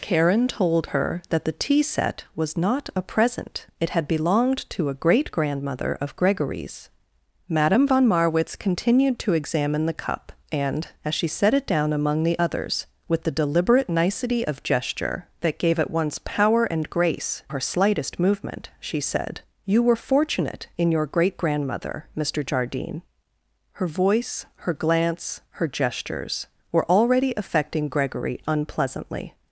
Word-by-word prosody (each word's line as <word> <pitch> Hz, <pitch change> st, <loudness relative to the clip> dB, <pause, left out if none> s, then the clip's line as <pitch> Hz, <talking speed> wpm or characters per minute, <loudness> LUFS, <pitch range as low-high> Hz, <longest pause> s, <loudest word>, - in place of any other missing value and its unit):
Karen 185 Hz, +7 st, +3 dB
told 165 Hz, -9 st, +1 dB
her 145 Hz, +5 st, -1 dB
that 160 Hz, -2 st, 0 dB
the 160 Hz, -, +1 dB
tea 285 Hz, -, +2 dB
set 305 Hz, +1 st, -2 dB
was 160 Hz, 0 st, -3 dB
not 215 Hz, +12 st, 0 dB
a 185 Hz, -, -1 dB
present; 230 Hz, +6 st, -1 dB
it 165 Hz, -, -1 dB
had 165 Hz, -4 st, 0 dB
belonged 200 Hz, -, +2 dB
to 155 Hz, -5 st, -1 dB
a 135 Hz, -, -4 dB
great 170 Hz, -, +3 dB
grandmother 140 Hz, -4 st, -2 dB
of 145 Hz, -, -5 dB
Gregory's. 195 Hz, +2 st, -1 dB, 0.6 s
Madame 165 Hz, -, +4 dB
von 260 Hz, -2 st, +5 dB
Marwitz 165 Hz, -4 st, +2 dB
continued 240 Hz, +7 st, +2 dB
to 200 Hz, -, 0 dB
examine 150 Hz, -1 st, 0 dB
the 165 Hz, -, 0 dB
cup -, -, -6 dB, 0.2 s
and, 145 Hz, +1 st, -2 dB, 0.2 s
as 150 Hz, -, -2 dB
she 165 Hz, -, +1 dB
set 200 Hz, -, +2 dB
it 275 Hz, 0 st, +2 dB
down 150 Hz, 0 st, +1 dB
among 150 Hz, +1 st, +1 dB
the 170 Hz, +1 st, +1 dB
others, 170 Hz, -1 st, -1 dB, 0.2 s
with 165 Hz, -1 st, +1 dB
the 160 Hz, -, 0 dB
deliberate 175 Hz, -, +3 dB
nicety 205 Hz, +9 st, 0 dB
of 145 Hz, -2 st, -4 dB
gesture 125 Hz, +7 st, -1 dB
that 165 Hz, -3 st, -1 dB
gave 165 Hz, -1 st, +2 dB
at 155 Hz, -, +1 dB
once 160 Hz, -2 st, -1 dB
power 220 Hz, +3 st, +3 dB
and 160 Hz, -6 st, -2 dB
grace 175 Hz, -2 st, 0 dB
her 135 Hz, -1 st, -5 dB
slightest 190 Hz, +2 st, +1 dB
movement, 195 Hz, +3 st, -1 dB
she -, -, -3 dB
said: -, -, -3 dB, 0.2 s
"You 215 Hz, +4 st, +3 dB
were 240 Hz, -1 st, +5 dB
fortunate 275 Hz, +6 st, 0 dB
in 170 Hz, 0 st, +2 dB
your 155 Hz, -1 st, +2 dB
great 170 Hz, +6 st, +1 dB
grandmother, 150 Hz, -2 st, -3 dB
Mister 150 Hz, 0 st, -1 dB
Jardine." 130 Hz, +4 st, -3 dB, 0.7 s
Her 185 Hz, -, -2 dB
voice, 195 Hz, +8 st, +1 dB
her 175 Hz, -, -3 dB
glance, 165 Hz, +2 st, 0 dB
her 165 Hz, -, -2 dB
gestures, 130 Hz, -3 st, -3 dB, 0.2 s
were 165 Hz, -1 st, +3 dB
already 250 Hz, +8 st, +4 dB
affecting 155 Hz, -6 st, -1 dB
Gregory 140 Hz, -3 st, -2 dB
unpleasantly. 150 Hz, -1 st, -3 dB
165 Hz, 150 wpm, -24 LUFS, 150-205 Hz, 0.7 s, von